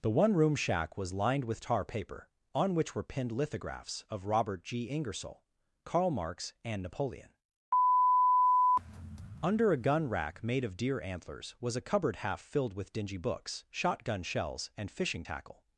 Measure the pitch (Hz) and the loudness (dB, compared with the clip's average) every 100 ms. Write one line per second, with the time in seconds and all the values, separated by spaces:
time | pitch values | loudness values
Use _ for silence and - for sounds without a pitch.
0 | 113 117 214 185 156 143 - 90 82 - | 2 4 4 6 6 4 2 0 0 -4
1 | 92 95 107 139 117 110 - 117 - 113 | -4 0 2 2 -2 -6 0 0 0 -6
2 | 87 - - _ _ 131 190 170 151 110 | -6 -12 -16 _ _ -2 2 2 0 -4
3 | - - 123 113 147 107 82 64 - - | -4 -4 -2 -2 -2 -4 -6 -8 -10 -12
4 | - 107 95 110 107 95 - 120 113 147 | -8 -8 0 2 2 -4 -6 -6 -4 -4
5 | 127 95 - - _ _ _ _ - 170 | -4 -6 -10 -14 _ _ _ _ -2 0
6 | 185 123 82 90 - _ 117 104 90 - | 2 0 -4 -6 -12 _ -6 -6 -6 -4
7 | 139 82 - _ _ _ _ 988 988 988 | -4 -6 -16 _ _ _ _ 2 6 6
8 | 988 988 988 988 988 988 988 988 - - | 6 6 6 6 6 6 4 2 0 -14
9 | - - - - 165 220 220 147 123 151 | -14 -12 -12 -4 0 2 4 4 2 2
10 | 147 98 76 - 113 127 120 90 123 127 | 2 -2 -2 -4 -2 -2 -2 -2 -2 -2
11 | 95 90 - 65 - - 123 120 - 208 | -4 -8 -8 -12 -12 -6 -4 -4 0 0
12 | 156 95 104 90 - 147 127 95 95 110 | 0 0 -4 -4 -2 -2 0 -4 -6 -6
13 | 101 98 104 - - - _ - 180 - | -4 -2 -2 -4 -6 -10 _ -2 0 0
14 | - 101 87 123 80 64 - - 101 - | -4 -4 -2 -2 -4 -6 -10 -8 -8 -4
15 | 180 87 78 73 - - _ | -4 -4 -6 -10 -10 -20 _